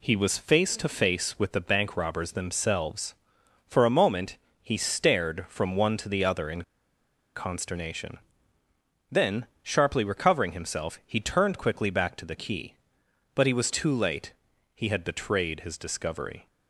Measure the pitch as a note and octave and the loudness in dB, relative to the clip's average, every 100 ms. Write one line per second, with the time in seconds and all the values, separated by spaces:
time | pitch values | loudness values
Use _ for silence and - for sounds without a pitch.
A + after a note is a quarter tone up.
0 | - G#2 G2 - - D#3 F#3 - - - | 2 2 2 0 4 4 4 -2 -4 0
1 | G2 F2+ - - G2+ G2 F2 G2+ G#2 - | 2 2 -4 -2 -2 -2 0 0 0 -2
2 | E2 E2+ E2+ - F2+ - A2+ F#2+ D#2 G#2 | -4 -4 -4 -4 -4 -2 0 0 -2 -6
3 | - _ _ _ _ _ _ C3+ A#2 C3 | -12 _ _ _ _ _ _ 4 6 6
4 | G3 F2+ F#2+ - _ _ - A2 - - | 4 2 -6 -12 _ _ -4 -2 -2 2
5 | E3 G#2 E2 E2 F#2 - F#2+ F#2+ G#2+ A2 | 4 4 0 -4 -10 -2 0 2 2 0
6 | G2+ G2 F#2+ F2+ D#2 E2+ - _ _ _ | -2 0 0 0 -4 -6 -10 _ _ _
7 | _ _ _ - F#2 F2 - F2 E2 - | _ _ _ -8 -6 -6 -6 -6 -6 -8
8 | - - _ _ _ _ _ _ _ _ | -12 -14 _ _ _ _ _ _ _ _
9 | _ D#3+ B2 G#2 - _ - - C#3+ C#3 | _ 2 2 0 -6 _ 0 2 4 2
10 | G2+ G2 F#3 D#3+ F#2+ F2 E2 F2 D#2 - | 0 2 4 4 0 -2 -6 -6 -6 -10
11 | _ A2+ - F3+ G3+ F3+ A#2 - G#2 F#2+ | _ -4 0 2 2 2 -2 0 0 0
12 | F2+ - - D#2+ - F#2 - _ _ _ | 0 -4 -10 -10 -6 -6 -8 _ _ _
13 | _ _ _ - C3+ B2 A#2 - D#3+ B2+ | _ _ _ 2 2 4 0 0 0 2
14 | F#2+ C#2+ - _ _ _ _ _ A2 G2+ | 0 0 -8 _ _ _ _ _ -2 -2
15 | E2+ - - G2 E2+ D#2 E2+ - D#2+ - | -2 -8 -2 0 0 -4 -8 -10 -8 -6
16 | E2 D#2 B1+ - _ _ | -6 -4 -8 -10 _ _